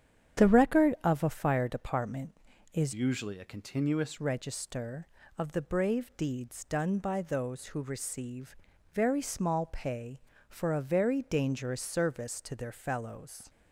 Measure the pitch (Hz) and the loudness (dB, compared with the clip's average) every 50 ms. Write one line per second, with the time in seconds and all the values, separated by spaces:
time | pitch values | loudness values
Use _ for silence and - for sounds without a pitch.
0 | _ _ _ _ _ _ _ - 208 196 208 240 269 269 - 320 311 302 247 - | _ _ _ _ _ _ _ 6 8 10 10 8 8 8 6 6 6 6 4 4
1 | - 170 160 143 - 156 - - - 151 139 127 123 120 - - - - - 127 | 2 2 2 4 2 -2 -2 0 0 2 2 4 2 0 -2 -6 -4 -2 -2 -2
2 | 120 104 117 127 135 - - - - - - _ _ - - 165 156 139 117 110 | -2 -2 -4 -6 -8 -10 -14 -20 -20 -20 -20 _ _ -6 0 0 0 0 0 0
3 | 123 131 127 120 117 104 98 90 92 - - 104 - - - 135 143 147 151 156 | 0 0 0 0 -4 -6 -8 -8 -12 -12 -12 -12 -12 -6 -2 0 0 2 2 0
4 | 151 143 - - 151 143 127 123 - 139 - - - _ - 127 117 117 123 151 | 0 -4 -6 -4 -2 -2 -2 -2 -6 -8 -10 -10 -10 _ -8 -8 -6 -6 -8 -10
5 | 170 _ - - - - - - 165 151 - 175 147 _ 175 185 185 196 226 247 | -12 _ -20 -20 -20 -14 -8 -6 -6 -2 -2 -4 -4 _ 0 0 2 2 0 -2
6 | 247 - _ - 156 143 127 127 123 120 - - - _ 156 151 156 180 196 202 | -4 -6 _ -4 -2 -2 -2 -4 -6 -10 -12 -16 -8 _ -2 0 0 0 0 0
7 | 185 196 190 196 180 160 151 135 123 123 127 127 - - - 151 139 131 139 123 | -2 -2 -2 -2 -2 -2 -2 -2 -2 -4 -6 -8 -12 -8 -6 -6 -6 -4 -6 -6
8 | - - - 135 127 120 123 127 135 - - - - - - _ _ - - 208 | -6 -8 -6 -8 -8 -8 -8 -10 -12 -14 -20 -20 -20 -20 -20 _ _ -8 -2 0
9 | 220 247 277 285 269 - - - 185 165 160 160 165 - - - - 139 123 117 | 2 2 2 0 -4 -6 -6 -2 -2 0 0 0 -2 -4 -6 -4 -4 -4 -4 -4
10 | 117 120 131 - - - _ - _ _ - - - 165 156 147 135 135 170 185 | -8 -12 -14 -14 -18 -20 _ -20 _ _ -8 -4 -2 0 0 0 0 2 2 2
11 | 202 233 269 277 254 - - 147 135 135 135 123 131 123 127 123 - - - 170 | 4 2 0 0 -2 0 0 2 2 2 0 -2 -2 -4 -4 -6 -6 -4 0 0
12 | 170 165 139 - 120 120 - - _ - 135 117 123 117 - - - 143 131 120 | 0 0 0 -4 -10 -10 -10 -12 _ -12 -10 -8 -8 -10 -10 -8 -6 -4 -4 -4
13 | 113 113 110 113 - 143 - - - - _ _ _ _ | -4 -8 -12 -14 -14 -16 -18 -18 -18 -20 _ _ _ _